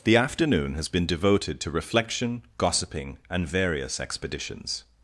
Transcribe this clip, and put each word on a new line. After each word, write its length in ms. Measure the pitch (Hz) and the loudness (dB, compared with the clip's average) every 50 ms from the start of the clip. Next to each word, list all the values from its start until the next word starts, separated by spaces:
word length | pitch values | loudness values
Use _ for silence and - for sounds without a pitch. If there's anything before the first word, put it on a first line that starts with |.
| _ | _
The 140 | 110 113 | 6 6
afternoon 560 | 117 123 143 - - 165 151 117 80 71 69 69 | 6 4 2 0 0 2 4 4 2 2 0 -4
has 140 | 78 78 | -4 -4
been 180 | - - 90 87 | 0 2 0 2
devoted 560 | 82 87 78 98 101 101 95 - - 76 - | 2 0 2 4 4 4 4 2 -2 -6 -6
to 100 | - 85 | -6 -4
reflection, 760 | 73 80 - - - 117 113 - - - 127 120 120 120 - _ _ | -4 -4 -4 2 0 0 0 0 -4 -4 -4 -4 -4 -6 -10 _ _
gossiping, 640 | - 101 90 - - - - - 78 67 69 67 - _ _ | 0 0 0 2 0 -4 -4 -8 -10 -8 -10 -12 -16 _ _
and 160 | 90 90 90 | -2 -2 -2
various 540 | 76 87 92 95 90 80 71 65 64 - - | 0 0 0 2 2 0 -2 -4 -6 -6 -8
expeditions. 840 | 64 - - - - 69 69 71 - - - - - - - - - _ _ _ | -6 -8 -8 -8 -6 -6 -6 -6 -8 -10 -10 -10 -8 -8 -8 -8 -10 _ _ _